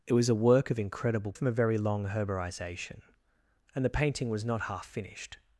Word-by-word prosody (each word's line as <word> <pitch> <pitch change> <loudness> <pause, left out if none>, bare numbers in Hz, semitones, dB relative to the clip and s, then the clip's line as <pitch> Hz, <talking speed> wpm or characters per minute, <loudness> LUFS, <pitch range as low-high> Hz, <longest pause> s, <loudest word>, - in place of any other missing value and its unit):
It - - +1
was 120 +1 +5
a 120 - +6
work 125 +6 +6
of 125 - -1
incredible 105 0 -2
from 130 +7 -2
a - - +2
very 115 -1 +2
long 105 -1 -1
herborization, 95 -3 -5 0.7
and 135 - -2
the 125 - +3
painting 135 -3 0
was 105 -1 -3
not 115 -2 -2
half - - -6
finished. - - -10
110 Hz, 195 wpm, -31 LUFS, 100-120 Hz, 0.7 s, a